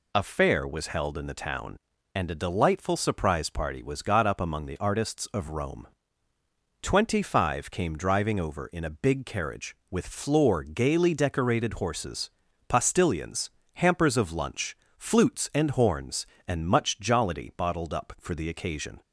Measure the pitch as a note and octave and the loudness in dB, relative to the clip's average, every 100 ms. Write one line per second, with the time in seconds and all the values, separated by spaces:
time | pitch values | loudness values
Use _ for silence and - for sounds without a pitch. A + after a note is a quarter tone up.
0 | _ G#2 - - F#3 F2+ C#2 D2+ - E2 | _ -2 -2 2 4 4 0 -6 -4 -2
1 | D2 D2 C#2+ C2+ D2 C2 A1 G1+ _ _ | -2 -4 -8 -8 -6 -6 -8 -14 _ _
2 | _ G2 E2+ D#2+ F2+ F#2 D#3 G3 - E3+ | _ -6 -4 -4 -2 4 4 4 -2 -2
3 | - - G2+ E2+ D2+ - D2 C2 A#1+ D2 | -2 2 2 2 0 -4 -4 -6 -8 -8
4 | - G#2 G#2 G2+ F2 D#2 C#2+ C#2+ G#2 G2+ | 2 2 4 0 -2 -4 -6 -4 0 0
5 | A2 - - G#2+ D2+ D#2 C#2 A1+ - _ | -2 -6 -6 -6 -4 -6 -6 -8 -16 _
6 | _ _ _ _ _ _ _ _ - F#3 | _ _ _ _ _ _ _ _ 2 2
7 | A3 G#3+ - C3 E2+ C#2+ - - E2+ D#2 | 4 0 2 2 2 -2 -6 -4 -4 -2
8 | F#2 G2 G#2 G#2 D#2+ C#2+ C2+ E2+ E2 D#2 | 2 2 2 0 -2 -6 -10 -8 -8 0
9 | C3+ C3+ - G#2 D2+ A1 - - _ F2+ | 0 0 -4 -6 -4 -6 -14 -16 _ -6
10 | - - - D3+ C#3 E2+ C#2 D#2+ B2+ E3 | -6 -8 2 4 6 4 -2 0 2 4
11 | F3 E3 C#3 - B2 A#2 A2 F#2+ F#2 D#2 | 2 2 0 0 0 0 0 -4 -6 -6
12 | - - - _ _ _ _ A#2+ - - | -10 -8 -10 _ _ _ _ 2 4 4
13 | F3 E2+ A#1 - - _ _ - F3 F3 | 4 2 -4 -8 -8 _ _ 2 2 4
14 | D#3+ B2 F#2 E2 C#2 - - - _ _ | 2 2 0 -2 -6 -6 -10 -10 _ _
15 | - A3+ F#3 - - D3 D3+ B2+ A2+ D2 | 2 6 6 2 -2 0 0 4 2 2
16 | C2 - - _ - F2 E2 B2+ - - | -6 -8 -10 _ -6 -4 2 2 2 -4
17 | G2 A#2+ G#2 D2 A#1 - F2 E2+ E2+ E2 | 2 2 2 -4 -10 -4 -4 -2 -4 -6
18 | - - - D#2 D#2+ D#2+ F#2 D2+ - G#1 | -8 -14 -8 -4 -4 -4 -6 -6 -8 -12
19 | _ | _